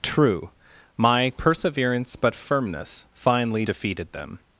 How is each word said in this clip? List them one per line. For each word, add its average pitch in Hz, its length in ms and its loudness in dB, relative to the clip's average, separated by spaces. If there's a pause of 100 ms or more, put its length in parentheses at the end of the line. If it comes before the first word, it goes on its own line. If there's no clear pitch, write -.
True, 110 480 2 (480)
my 123 400 4
perseverance 135 760 0
but 117 200 0
firmness 107 760 -4
finally 117 520 0
defeated 98 520 -4
them. 76 280 -12 (200)